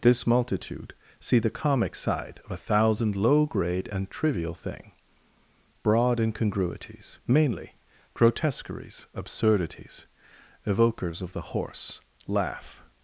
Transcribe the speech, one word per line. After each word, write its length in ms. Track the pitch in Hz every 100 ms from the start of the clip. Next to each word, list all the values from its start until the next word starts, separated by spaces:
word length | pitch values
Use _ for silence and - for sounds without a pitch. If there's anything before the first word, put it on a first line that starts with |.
This 240 | 120 123
multitude 680 | - 123 117 95 - - 85 - _ _
see 200 | - 120
the 100 | 110
comic 460 | - 147 135 92
side 440 | - - 85 - -
of 60 | -
a 60 | 90
thousand 580 | - 107 113 107 110
low 300 | 98 110 151
grade 420 | 151 104 87 92 -
and 200 | 95 95
trivial 460 | - 156 107 82
thing 400 | 85 95 - 104 _ _ _ _ _ _ _ _ _
broad 380 | 107 113 123 120
incongruities, 1000 | 113 - 107 98 87 90 - - - - -
mainly; 500 | 143 151 85 80 _ _ _ _
grotesqueries, 960 | - 117 - 151 - - 85 87 - -
absurdities, 960 | 104 92 - 110 104 82 - - - - _ - - - _ -
evokers 560 | 101 117 - 87 82
of 100 | 90
the 100 | 82
horse 580 | - 107 85 - - - _ _ -
laugh. 560 | 101 80 - - - - _